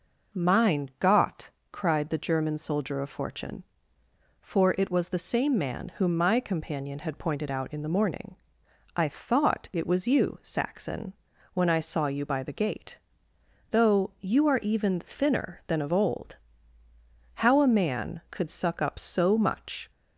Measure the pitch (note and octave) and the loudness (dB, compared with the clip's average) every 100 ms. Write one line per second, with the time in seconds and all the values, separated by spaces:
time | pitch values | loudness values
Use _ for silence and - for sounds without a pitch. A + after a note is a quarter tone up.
0 | _ _ _ F#3+ F3 G3+ A3+ D3 C#3 _ | _ _ _ -2 2 4 4 2 -2 _
1 | F#3 G3+ - - - _ _ - F3+ D3+ | 4 4 2 -4 -20 _ _ -2 0 0
2 | D3+ D#3 - D#3+ D#3 D3+ - D3 C#3+ C#3 | 0 -4 0 0 0 -4 -2 -2 -2 -4
3 | C#3 - C#3 - - - - _ _ _ | -4 -6 -8 -6 -10 -10 -14 _ _ _
4 | _ _ _ _ - G3+ F#3 - G3 F3+ | _ _ _ _ -4 2 2 2 0 0
5 | E3+ F3 - A#3 C#4+ A#3+ C3+ B2 - - | -2 -4 -2 0 2 0 -2 -4 -10 -2
6 | F3+ E3 F3 A#3 - E3+ - C#3+ C#3 C#3 | 0 2 2 0 0 -6 -4 -6 -6 -6
7 | D#3+ C#3+ E3+ C#3+ D3 C3+ C3+ D3+ D3+ F3+ | -8 -6 -4 -4 -4 -6 -6 -6 -2 0
8 | G#3+ - - - _ _ _ _ _ - | 0 -2 -10 -16 _ _ _ _ _ -2
9 | D3+ - - B3+ D4+ - - F3 - F#3 | -2 -4 -2 2 2 0 -4 -4 0 -2
10 | A#3+ C#4 G3+ - - - - - - - | 2 2 2 -4 -6 -6 -6 -8 -8 -6
11 | F#3+ - _ _ _ - F3 E3 D#3+ E3 | -8 -12 _ _ _ 0 2 2 0 0
12 | D3 C#3+ C#3+ C3+ C3 - G#3+ - - - | 0 -2 -4 -4 -6 -4 -4 -4 -12 -20
13 | _ _ _ _ _ _ _ A3 A3+ G3+ | _ _ _ _ _ _ _ 4 6 4
14 | F#3+ _ F#3 B3+ D4+ C4+ G#3 G#3+ G3+ F3+ | 2 _ 0 4 4 2 0 0 0 0
15 | - - C#4+ B3+ - F3 - D#3+ C#3+ F3+ | -4 -2 0 2 -2 -14 -2 -2 2 2
16 | G3 - - - _ _ _ - - - | 2 -2 -10 -20 _ _ _ -20 -20 -20
17 | _ - - - A3+ C#4 C#4 A3 E3+ B2 | _ -20 -20 0 4 6 6 4 2 0
18 | D#2+ E3 _ - D#3+ - F3 - C#3+ - | -4 -8 _ -6 -4 -2 -2 0 -4 -2
19 | - - F3 A3 G3 - - - - _ | -4 2 2 4 2 -2 -10 -12 -14 _
20 | _ | _